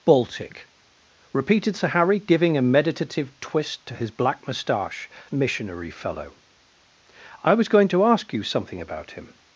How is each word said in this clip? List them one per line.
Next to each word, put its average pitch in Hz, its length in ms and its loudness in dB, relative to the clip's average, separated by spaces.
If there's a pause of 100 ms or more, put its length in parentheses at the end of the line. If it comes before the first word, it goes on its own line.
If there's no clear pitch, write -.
'Baltic!' - 640 0 (640)
repeated 196 440 0
Sir 165 140 -2
Harry, 175 300 2
giving 170 380 2
a 135 40 2
meditative 143 800 0
twist - 460 -6
to 123 100 -14
his 113 140 -6
black 127 380 -2
moustache, - 640 -4 (220)
'missionary 101 600 -4
fellow. 76 420 -10 (1080)
I 160 100 4
was 226 160 2
going 202 200 6
to 180 140 2
ask 226 300 0
you 110 80 -4
something 98 400 -6
about 80 300 -12
him!' - 240 -18 (200)